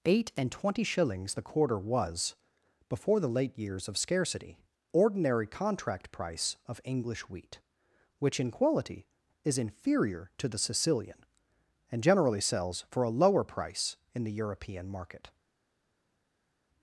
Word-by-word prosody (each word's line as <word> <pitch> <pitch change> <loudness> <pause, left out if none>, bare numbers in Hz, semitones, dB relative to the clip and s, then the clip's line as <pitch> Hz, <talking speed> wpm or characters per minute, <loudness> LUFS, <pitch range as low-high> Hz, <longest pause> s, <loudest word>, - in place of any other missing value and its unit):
Eight 210 +7 +4
and 130 -3 -1
twenty 205 +3 -1
shillings 115 - 0
the - - -6
quarter 150 -8 +2
was, 95 -5 -1 0.5
before 210 +2 +2
the 150 - 0
late 130 +2 0
years 95 -4 -6
of 100 -4 -1
scarcity, 180 -3 -1 0.3
ordinary 165 - +4
contract 195 - -3
price 80 -1 -3
of - - -10
English 120 -4 -4
wheat, - - -14 0.6
which 140 0 +1
in 125 -3 -1
quality 290 - +1 0.4
is 145 -3 +2
inferior 105 - 0
to - - -1
the - - -5
Sicilian, - - +1 0.6
and 115 -1 -4
generally 170 - +6
sells 90 -2 0
for 125 - +1
a 120 - +1
lower 175 - +6
price - - -3 0.2
in 120 -2 -3
the 110 - -5
European 100 -3 -6
market. 95 -2 -12
125 Hz, 135 wpm, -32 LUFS, -, 0.6 s, generally